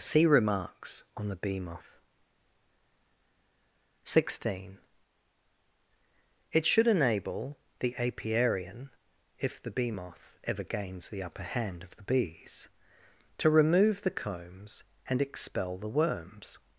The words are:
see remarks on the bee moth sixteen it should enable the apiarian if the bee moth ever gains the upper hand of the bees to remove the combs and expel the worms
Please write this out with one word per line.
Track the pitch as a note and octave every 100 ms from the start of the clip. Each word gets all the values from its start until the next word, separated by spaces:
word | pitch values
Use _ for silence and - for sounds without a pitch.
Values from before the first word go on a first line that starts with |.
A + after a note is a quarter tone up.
see | - D#3
remarks | E3 C#3+ G#2+ G2 F2+ _ - - -
on | - G#2
the |
bee | F#2+ G2+ F#2+
moth | F2+ E2+ - - _ _ _ _ _ _ _ _ _ _ _ _ _ _ _ _ _ _ _ _
sixteen | - E3 D3+ - A2+ F#2+ F#2+ G2 _ _ _ _ _ _ _ _ _ _ _ _ _ _ _ _ _
it | D#3+
should | D#3 - A3+
enable | G3 C3 G#2+ F#2 F#2 B2+ D3 _ _
the | B2 A#2+
apiarian | B2 - A2+ A2+ B2 F#2+ F#2 A2 C3+ _ _ _ _ _
if | C3+ -
the | A2+
bee | G#2 B2
moth | G2+ F2+ - - _
ever | - G2+
gains | F#2 G#2+ F#2+ F#2 -
the | G2
upper | F2+ -
hand | F2 B2 G#2+ F2
of | - -
the |
bees | - C3 F2+ - - - - _ _ _ - _ _ -
to | D#3
remove | D#3 D3+ F3 G#3+ G3
the | F#3+
combs | - G#2+ F2 F2 F#2 G#2 - - _ -
and | B2+
expel | C#3 - - G#2+ F#2 F#2
the | G#2+
worms | C3 D#3+ G2+ E2 G#2 - - _